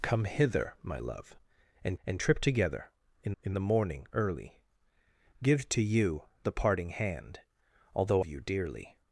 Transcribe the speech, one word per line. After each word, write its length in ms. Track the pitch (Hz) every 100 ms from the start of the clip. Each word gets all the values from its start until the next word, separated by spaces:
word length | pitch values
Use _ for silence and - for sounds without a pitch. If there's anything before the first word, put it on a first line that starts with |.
Come 240 | - 113
hither, 500 | 104 - 143 - - -
my 160 | - 62
love, 360 | 60 - - - _ _ _ _
and 140 | - 90 -
and 140 | 92
trip 220 | - 151
together 500 | 143 123 87 60 - _ _ _
In 120 | 104 101
In 120 | 98
the 60 | 98
morning 460 | 98 113 101 71 -
early, 480 | 117 101 76 50 _ _ _ _ _ _ _ _ _
Give 260 | 123 147 -
to 120 | 120
you 420 | 107 110 101 76 - _
the 80 | 104
parting 380 | - 110 92 85
hand 500 | - 107 76 55 - _ _ _ _ _
Although 280 | - 95 98
you 160 | 87 71
dearly. 580 | 62 98 85 57 - _ _